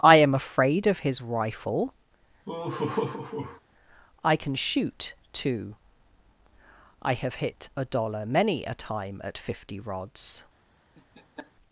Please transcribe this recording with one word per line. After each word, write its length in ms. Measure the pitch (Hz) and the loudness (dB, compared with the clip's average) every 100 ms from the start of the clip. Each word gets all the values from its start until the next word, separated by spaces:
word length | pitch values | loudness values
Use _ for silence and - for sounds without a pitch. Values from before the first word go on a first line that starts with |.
I 140 | 156 | 10
am 180 | 160 143 | 10 8
afraid 540 | 135 - - 135 165 208 | 4 0 2 4 4 2
of 120 | 190 | 2
his 220 | 143 127 | 0 -2
rifle. 720 | 117 117 110 - 104 123 254 _ _ _ _ _ - 165 156 - 147 - - - - 143 - - _ _ _ - - _ | -2 -2 -2 -2 -4 -2 -2 _ _ _ _ _ -10 -8 -6 -4 -2 -2 -4 -6 -8 -8 -10 -12 _ _ _ -20 -20 _
I 120 | 160 | 0
can 200 | 160 - | 0 0
shoot, 600 | 135 - 285 214 - - - _ | -2 0 0 -2 -4 -12 -12 _
too. 440 | - 143 117 98 104 _ _ _ _ _ _ _ _ - - - _ | -4 -2 -2 -6 -14 _ _ _ _ _ _ _ _ -20 -20 -20 _
I 120 | 143 | -2
have 220 | 123 135 - | -2 -2 -4
hit 340 | 147 - - - | -6 -6 -10 -8
a 80 | |
dollar 420 | 131 123 110 107 107 | -4 -2 -2 -4 0
many 380 | 147 220 143 | 2 2 0
a 100 | - | -6
time 460 | 113 - 107 98 98 | -8 -6 -6 -6 -10
at 140 | 98 - | -10 -8
fifty 420 | - - - 98 | -8 -8 -10 -12
rods. 640 | 107 95 95 - - - - _ _ _ _ - _ - _ - - _ _ | -8 -8 -8 -6 -6 -6 -12 _ _ _ _ -20 _ -20 _ -20 -20 _ _